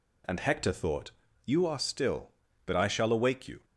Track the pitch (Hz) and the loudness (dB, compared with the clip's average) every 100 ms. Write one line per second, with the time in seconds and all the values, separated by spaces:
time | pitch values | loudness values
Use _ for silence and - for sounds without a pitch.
0 | _ _ - 92 - - - 87 85 71 | _ _ -6 -2 0 0 0 0 -2 -2
1 | - _ _ _ - 156 175 143 - - | -6 _ _ _ 0 2 2 0 -4 -2
2 | 127 71 - _ _ _ - 90 101 - | 0 -2 -6 _ _ _ -2 2 2 2
3 | 113 113 123 131 - - _ | 2 4 2 0 -8 -16 _